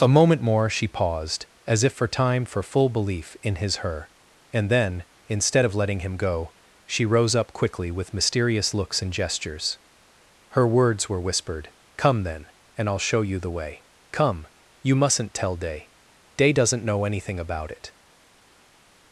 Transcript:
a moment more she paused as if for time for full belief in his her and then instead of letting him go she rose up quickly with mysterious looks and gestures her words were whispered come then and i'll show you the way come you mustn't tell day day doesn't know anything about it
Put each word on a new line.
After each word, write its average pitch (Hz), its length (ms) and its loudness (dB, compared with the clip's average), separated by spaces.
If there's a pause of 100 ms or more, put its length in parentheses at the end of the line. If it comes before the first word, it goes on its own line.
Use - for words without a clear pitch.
a 127 40 6
moment 151 340 6
more 110 260 2
she 110 200 -2
paused 82 580 -4 (220)
as 113 160 2
if 135 100 2
for 120 140 -2
time 127 380 0
for 101 180 -4
full 135 260 2
belief 101 540 -4
in 101 140 0
his 101 200 -2
her 80 320 -6 (420)
and 104 200 0
then 98 340 0 (220)
instead 120 380 2
of 104 100 0
letting 101 260 0
him 92 160 -6
go 85 360 -2 (340)
she - 180 -2
rose 113 300 4
up 113 180 0
quickly 92 380 -2
with 90 240 -6
mysterious 113 600 0
looks 101 280 -2
and 95 100 -4
gestures - 680 -6 (680)
her 123 180 4
words 117 400 2
were 95 120 -2
whispered 87 520 -6 (240)
come 123 260 2
then 78 240 -6 (300)
and 104 120 -2
i'll 98 120 -2
show 113 220 0
you 95 180 -2
the 90 100 -6
way 78 320 -8 (300)
come 95 340 0 (360)
you 135 120 2
mustn't 131 400 0
tell 92 220 -2
day 82 340 -10 (460)
day 143 160 6
doesn't 120 340 2
know 101 180 0
anything 101 360 -4
about 80 320 -6
it - 180 -16 (1200)